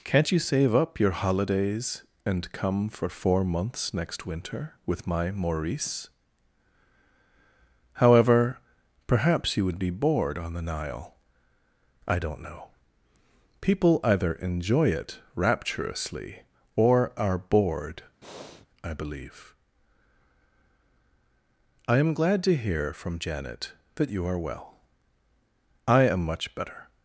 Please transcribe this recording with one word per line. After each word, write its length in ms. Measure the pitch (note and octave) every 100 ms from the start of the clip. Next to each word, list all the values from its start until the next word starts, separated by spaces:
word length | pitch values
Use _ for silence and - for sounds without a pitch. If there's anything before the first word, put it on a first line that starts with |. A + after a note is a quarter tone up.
Can't 280 | - C#3 D#3
you 80 | F3
save 360 | - C3+ C3+
up 240 | A2+ D#3+ -
your 120 | G2+
holidays 920 | F2 G2 F#2+ G2 G2 G2 G#2+ B2 - _ _
and 260 | G#2+ F#2 E2+
come 380 | - G2 G2 G#2+
for 180 | - F2+
four 360 | - G2 F#2
months 500 | F#2 E2+ G#2+ - -
next 320 | F#2 E2 -
winter 480 | - D#2+ - A2+ D3+ _
with 220 | - E2+ -
my 240 | E2+ F2
Maurice? 800 | G2+ E2+ D#2+ D#2+ - - - - _ _ _ _ _ _ _ _ _ _ _ _ _ _ _ _ _ _
However 680 | - B2 A#2+ A#2 A#2+ A#2+ - _ _ _ _ -
perhaps 500 | A#2 D3+ E3 - -
you 80 |
would 140 | F#2+ F2
be 100 | F#2
bored 480 | F2+ D3 C#3+ D2 D2
on 160 | E2+
the 80 | E2+
Nile. 540 | E2 D#2 D2 B1 - _ _ _ _ _ _ _ _ _ -
I 100 | F2+
don't 240 | D#2+ C#2+
know. 280 | - - - _ _ _ _ _ _ _ _ _
People 400 | - G3 E3+ D#3+
either 280 | A#2 G2 F2
enjoy 520 | D2+ F#2 F2+ F2+ C3 C#3+
it 320 | D#2+ - - _
rapturously 1080 | - G2 - - - - - - C2 G1+ - _ _ _ -
or 340 | A2+ B2 B2 -
are 220 | G#2 F#2
bored, 640 | - G#2 F#2+ D2 D2+ - - _ - - - - _ _
I 100 | E2+
believe. 600 | D2+ D2 C#2 C2 - - _ _ _ _ _ _ _ _ _ _ _ _ _ _ _ _ _ _ _ _ _ _ _ -
I 100 | B2
am 160 | D#3
glad 300 | D#3 E3 G3+
to 120 | F#3+ D#3
hear 360 | A2 D#2+ D2
from 260 | - F#2 E2+
Janet 540 | - D2 C2 A#1 - - _ -
that 140 | C#3+
you 140 | G2+
are 140 | F2 F2+
well. 380 | D#2+ A#1 - _ _ _ _ _ _ _ _ _ _ _ -
I 160 | B2
am 200 | C3 F#2
much 300 | D#2+ D#2+ -
better. 320 | - F2 - - _